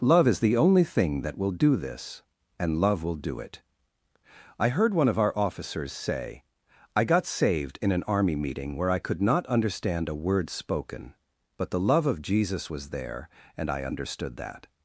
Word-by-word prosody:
Love 165 +4 +7
is 105 -9 +4
the 115 +1 +4
only 180 +6 +6
thing 75 - 0
that - - -6
will 100 0 -1
do 140 +10 +4
this, - - -8 0.4
and 80 -2 -1
love 100 -4 +2
will 85 0 -2
do 75 - -6
it. - - -12 1.0
I 115 +4 +3
heard 210 - +2
one 150 -7 +4
of 110 - -1
our 105 -1 +2
officers 90 -8 -3
say: - - -6 0.5
"I - - +5
got - - +3
saved 70 -3 0
in 100 -2 +2
an 90 -1 0
Army 100 -7 +1
meeting 70 0 -5
where 90 +1 0
I 90 - +3
could 85 +1 -5
not 125 - +3
understand 95 - 0
a 75 - -4
word 90 +2 -1
spoken. - - -6 0.4
But - - -4
the 90 - -1
love 150 - +3
of 130 - 0
Jesus 95 +2 -1
was 70 -2 -8
there - - -8 0.3
and 80 -2 -4
I 70 -1 -3
understood 65 -2 -6
that." - - -11
95 Hz, 190 wpm, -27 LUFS, 80-115 Hz, 1.0 s, Love